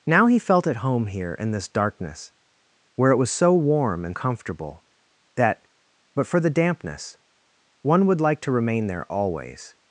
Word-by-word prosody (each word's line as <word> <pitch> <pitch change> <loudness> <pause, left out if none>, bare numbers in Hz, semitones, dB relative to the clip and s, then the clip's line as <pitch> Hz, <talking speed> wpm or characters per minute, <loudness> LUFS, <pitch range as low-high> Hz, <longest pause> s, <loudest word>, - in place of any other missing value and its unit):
Now 170 +9 +6
he 240 0 +5
felt 180 -4 +2
at 150 -7 -1
home 120 -2 -1
here 95 -4 -7
in 110 +1 -5
this 100 -4 -5
darkness 105 -7 -5 0.6
where 130 +2 +4
it 135 - +5
was 130 -5 +1
so 175 0 +4
warm 145 - +1
and 85 +1 -8
comfortable, 125 +5 -7 0.5
that, - - +1 0.5
but 140 - -1
for 175 - +1
the 170 -1 +1
dampness, 155 - -2 0.7
one 165 +8 +4
would 190 -4 +2
like 155 -1 +1
to 140 - -5
remain 115 -3 0
there 90 -3 -8
always! 85 -11 -6
125 Hz, 170 wpm, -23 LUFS, 100-160 Hz, 0.7 s, Now